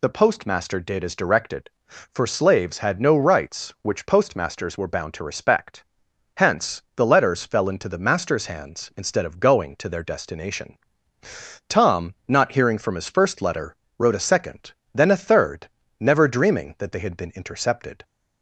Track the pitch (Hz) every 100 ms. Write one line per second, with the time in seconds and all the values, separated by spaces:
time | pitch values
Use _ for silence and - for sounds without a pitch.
0 | 127 - 220 - 110 90 - 95 85 95
1 | 87 - 90 110 - 69 - _ _ -
2 | - - 117 - 165 139 87 - 104 95
3 | 139 156 143 165 71 - - _ 208 196
4 | - 202 208 98 85 - 87 - 92 92
5 | 78 - 76 - - 113 - - _ _
6 | _ _ _ - 180 80 - - _ -
7 | 113 175 104 85 - 110 95 95 95 87
8 | 101 175 - 123 - 80 71 85 - -
9 | 95 - 85 85 127 127 73 69 95 85
10 | 80 76 - 82 92 - - _ _ _
11 | _ _ - - - - _ 202 214 90
12 | 85 - - 139 127 139 123 107 - 90
13 | - 180 190 - 92 - 71 _ _ _
14 | 117 101 - 180 120 - - _ _ 117
15 | 165 190 - 220 80 78 - _ _ _
16 | 113 147 151 123 185 131 71 - 98 95
17 | 95 85 85 92 - 107 123 117 71 -
18 | - _ _ _